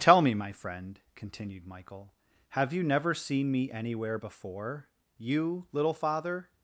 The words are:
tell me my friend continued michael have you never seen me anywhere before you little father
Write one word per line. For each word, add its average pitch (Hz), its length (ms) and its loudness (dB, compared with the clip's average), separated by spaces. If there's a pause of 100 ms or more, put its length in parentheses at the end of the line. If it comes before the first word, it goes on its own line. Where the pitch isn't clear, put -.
tell 175 220 10
me 131 100 4
my 101 180 -4
friend 92 480 -10 (140)
continued 98 540 -12
michael 98 480 -16 (360)
have 135 220 2
you 180 120 0
never 151 300 2
seen 139 360 0
me 131 180 2
anywhere 110 480 -4
before 107 760 -8 (260)
you 160 560 -2
little 151 220 2
father 160 560 -4 (140)